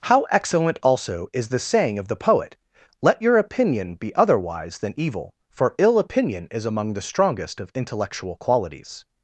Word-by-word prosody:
How 255 Hz, +3 st, +6 dB
excellent 170 Hz, -5 st, +2 dB
also 130 Hz, -9 st, +1 dB
is 125 Hz, -4 st, -4 dB
the 125 Hz, -, -1 dB
saying 185 Hz, -, +1 dB
of 100 Hz, -, -8 dB
the -, -, -3 dB
poet -, -, +1 dB, 0.5 s
"'Let -, -, +4 dB
your 235 Hz, +1 st, +5 dB
opinion 190 Hz, -, 0 dB
be -, -, -10 dB
otherwise 85 Hz, -1 st, +1 dB
than 105 Hz, -1 st, -6 dB
evil; 155 Hz, -1 st, -5 dB, 0.2 s
for -, -, 0 dB
ill 220 Hz, +3 st, +5 dB
opinion 195 Hz, -, -1 dB
is 115 Hz, -1 st, -6 dB
among 110 Hz, -2 st, -3 dB
the 100 Hz, -, -7 dB
strongest 190 Hz, -, -1 dB
of 95 Hz, -2 st, -11 dB
intellectual 105 Hz, -8 st, -6 dB
qualities. -, -, -3 dB
125 Hz, 170 wpm, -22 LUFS, -, 0.5 s, How